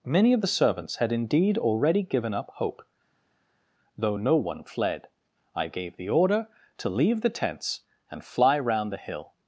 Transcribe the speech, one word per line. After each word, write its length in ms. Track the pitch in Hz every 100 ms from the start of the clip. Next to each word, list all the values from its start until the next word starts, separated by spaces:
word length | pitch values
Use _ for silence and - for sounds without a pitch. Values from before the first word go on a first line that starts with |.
Many 280 | - 165 226
of 80 | 247
the 80 | 196
servants 500 | - 127 90 82 -
had 140 | 113
indeed 480 | 117 117 147 196 185
already 440 | 117 110 147 190
given 300 | 190 127 110
up 180 | 104 -
hope, 280 | - 101 - - _ _ _ _ _ _ _ _ _ _ -
though 200 | 107
no 220 | 101 110 156
one 260 | 90 78
fled. 460 | - - 101 78 - _ _ _ _
I 140 | 85 82
gave 300 | 92 90 -
the 120 | 135
order 380 | 135 185 208 220 _ _ -
to 120 | 101
leave 340 | 95 180 226
the 60 | 220
tents 520 | - 101 76 - - _ _ _
and 140 | 78
fly 340 | - - 127 147
round 360 | 120 110 107
the 80 | 98
hill. 340 | - 80 78 _